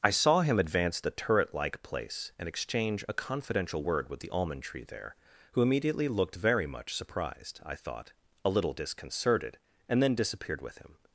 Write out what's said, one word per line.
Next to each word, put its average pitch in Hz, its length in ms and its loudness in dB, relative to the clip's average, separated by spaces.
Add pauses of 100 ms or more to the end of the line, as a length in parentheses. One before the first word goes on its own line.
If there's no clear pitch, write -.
I 104 60 8
saw 156 320 6
him 147 160 4
advance 87 420 2
the 82 120 -2
turret - 420 2
like 73 300 -4
place, - 560 -8
and 85 100 -6
exchange 110 580 -4
a 110 60 -8
confidential 107 720 -4
word 73 280 0
with 71 120 -8
the - 80 -10
almond 78 340 -2
tree - 240 -10
there, - 300 -12 (360)
who 123 80 4
immediately 139 460 2
looked 98 300 0
very 98 320 2
much 64 260 -10
surprised, - 720 -6
I 71 100 -8
thought, 58 380 -10 (340)
a 98 40 6
little 87 240 2
disconcerted, 73 840 -2 (300)
and 123 140 4
then 135 140 4
disappeared 92 440 -2
with 64 200 -12
him. - 180 -20 (160)